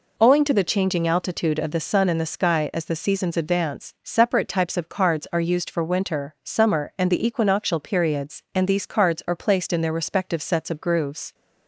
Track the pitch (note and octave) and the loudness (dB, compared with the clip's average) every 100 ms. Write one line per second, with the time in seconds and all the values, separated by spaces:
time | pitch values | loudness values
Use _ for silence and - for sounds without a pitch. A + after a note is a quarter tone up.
0 | _ _ A#3 D4 D4 G#3+ F3+ G3+ F#3+ F3 | _ _ 6 6 4 2 2 0 0 0
1 | E3 E3+ - F3 E3 D3+ D#3 D#3+ - G3+ | 0 0 -2 -2 0 0 -2 -4 0 2
2 | F#3 E3 D#3+ - F3 D#3+ D3+ E3 - E3 | 2 0 -2 0 0 0 -2 -4 -4 -4
3 | - G3 F3+ E3 D#3 F3 D#3+ C3+ - _ | -2 0 0 -2 -2 -2 -2 -6 -14 _
4 | - - A#3 A#3 - F#3+ F3+ - D#3+ - | -4 2 2 2 -2 -2 -2 -4 -6 0
5 | F#3 D#3 - E3+ E3+ F3 - - E3 F3+ | 0 0 -2 -2 0 -2 -2 -4 -2 -2
6 | F#3+ D3+ C#3+ _ - - A3 D#3+ D3 - | -2 -4 -6 _ -6 2 2 2 -2 -2
7 | F3+ F3 A#3 - G3+ G3+ - E3 - F#3+ | 0 2 0 0 2 2 0 -4 -2 0
8 | E3 C#3+ C#3+ - _ F#3 F#3+ G3 - - | 0 0 -4 -12 _ -2 0 0 0 2
9 | F3+ E3 - F3 - F#3+ - E3+ E3 E3 | 2 2 -4 -2 0 0 0 -2 0 -2
10 | - F#3+ - D#3+ - E3 - D#3 F3 E3+ | -2 -4 -2 -6 -2 -4 -2 -4 0 0
11 | C#3+ D3+ - _ _ _ | 0 -6 -14 _ _ _